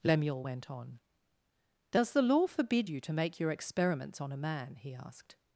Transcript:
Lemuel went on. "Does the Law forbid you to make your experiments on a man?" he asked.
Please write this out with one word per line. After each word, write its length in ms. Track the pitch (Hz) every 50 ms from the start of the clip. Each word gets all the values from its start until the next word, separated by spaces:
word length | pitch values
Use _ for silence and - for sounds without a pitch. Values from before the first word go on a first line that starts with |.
| -
Lemuel 400 | 160 160 156 147 147 139 131
went 300 | 131 135 127 127 127 -
on. 300 | 139 123 120 123 123 120 _ _ _ _ _ _ _ _ _ _ _ _ _ _ _ _ _ _
"Does 220 | - 226 240 -
the 100 | - 285
Law 240 | 254 240 269 311 359
forbid 420 | 359 - - 269 226 240 240 220
you 140 | 175 151 135
to 140 | - - 156
make 240 | 160 160 170 - -
your 120 | 165 160
experiments 680 | 151 - - - - 190 180 180 170 131 143 143 - -
on 100 | 147 139
a 60 | 139
man?" 380 | 139 147 156 156 143 123 143 -
he 180 | 123 107 139
asked. 440 | 127 123 127 - - - - - - _ _ _ _